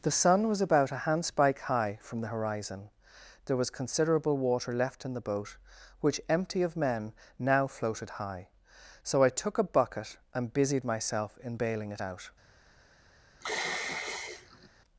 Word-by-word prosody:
The 155 - +2
sun 185 +7 +6
was 210 -2 +1
about 150 -7 +5
a 130 -2 -5
handspike 155 -4 +3
high 110 -5 -1
from 115 -2 -7
the 115 - -5
horizon. 105 -3 -5 0.6
There 135 - +1
was 125 -1 +1
considerable 155 +3 +1
water 125 -2 0
left 125 +3 -2
in 130 - -5
the 120 - -6
boat, 100 -1 -5 0.4
which, 145 -2 +2
empty 180 +3 +1
of 175 -1 -2
men, 120 -8 -1 0.2
now 135 +1 +4
floated 115 -5 -5
high; 95 -3 -8 0.5
so 135 - +3
I 130 - +9
took 210 - -3
a - - +6
bucket 120 - 0 0.2
and 120 -3 -4
busied 140 -2 +2
myself 110 -2 -2
in 120 -2 -8
bailing 110 -3 -3
it 105 - -8
out. 95 -2 -8
125 Hz, 150 wpm, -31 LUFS, 110-145 Hz, 0.6 s, I